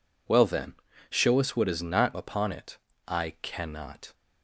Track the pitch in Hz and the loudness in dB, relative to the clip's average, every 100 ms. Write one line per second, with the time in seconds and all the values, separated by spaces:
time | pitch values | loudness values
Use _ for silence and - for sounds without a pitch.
0 | _ _ - 117 107 82 67 - _ - | _ _ 2 4 6 2 -4 -14 _ -20
1 | - - 123 127 131 - 98 82 85 92 | -8 0 2 4 2 0 0 0 0 2
2 | 123 95 - 104 104 90 - - _ _ | 2 -2 -6 -2 -2 -4 -12 -20 _ _
3 | - 87 82 - - - 82 76 69 - | -6 -4 -4 -8 -10 -8 -8 -8 -12 -14
4 | - _ _ _ | -20 _ _ _